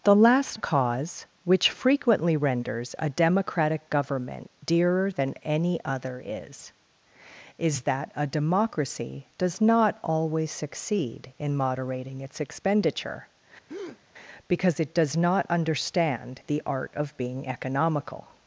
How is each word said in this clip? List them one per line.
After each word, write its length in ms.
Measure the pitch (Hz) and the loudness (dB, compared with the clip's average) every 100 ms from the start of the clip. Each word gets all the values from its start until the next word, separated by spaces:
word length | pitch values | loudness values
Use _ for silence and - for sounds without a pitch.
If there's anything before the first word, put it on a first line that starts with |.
The 120 | - | 6
last 460 | 202 226 262 269 - | 8 8 6 2 -8
cause 640 | - 147 123 120 160 - - _ | 0 2 2 0 -4 -10 -18 _
which 260 | 170 185 - | 2 2 2
frequently 680 | - 254 285 - 214 170 | 2 2 4 4 2 2
renders 600 | 156 143 123 123 117 120 - | 2 2 0 -2 -4 -6 -4
a 100 | 151 | -4
democratic 800 | 131 165 185 - - 156 160 _ | 2 4 4 0 0 0 0 _
government 580 | 147 139 135 127 131 - _ | -2 0 -4 -4 -10 -14 _
dearer 460 | - 170 175 180 196 | 0 2 4 2 0
than 240 | 185 135 160 | -2 -4 -4
any 360 | 151 156 170 175 | -2 0 2 0
other 380 | - 131 131 127 | -2 -4 -6 -8
is 460 | - 104 78 139 - _ _ _ _ _ - - - - | -8 -8 -10 -16 -20 _ _ _ _ _ -20 -20 -20 -2
is, 220 | 165 131 | 0 0
that 280 | 147 135 - | -2 -2 -4
a 100 | - | -4
democracy 1000 | 147 151 151 185 226 - 139 - 123 135 - - | -2 0 2 2 0 -2 -4 -4 -8 -8 -14 -4
does 240 | 185 - | -2 2
not 380 | 214 226 214 - | 4 6 2 0
always 460 | - 160 160 156 160 | -2 0 0 -2 -2
succeed 840 | - 151 - - 208 123 123 - - | -4 -8 -8 -4 -2 -2 -6 -16 -6
in 180 | 147 | -2
moderating 680 | 143 135 127 131 131 131 135 | 0 0 -2 -4 -6 -8 -10
its 180 | 135 - | -12 -6
expenditure, 880 | 151 - 196 208 175 - - - - _ _ - _ 359 359 233 _ - - - _ | -8 -2 2 4 2 -2 -8 -10 -14 _ _ -20 _ -12 -12 -14 _ -20 -20 -20 _
because 320 | 180 185 160 | 2 2 2
it 160 | 151 - | 0 0
does 200 | 151 160 | 2 2
not 300 | 175 190 - | 2 2 0
understand 920 | 170 160 147 - 180 165 123 123 127 - | 0 0 -2 -2 0 0 0 -6 -14 -4
the 160 | 147 - | -4 -2
art 240 | 135 143 - | -4 -4 -6
of 200 | 147 - | -6 -4
being 300 | 123 127 131 | -6 -6 -8
economical. 800 | 123 135 135 160 151 - - - _ | -6 -2 0 0 0 -6 -14 -16 _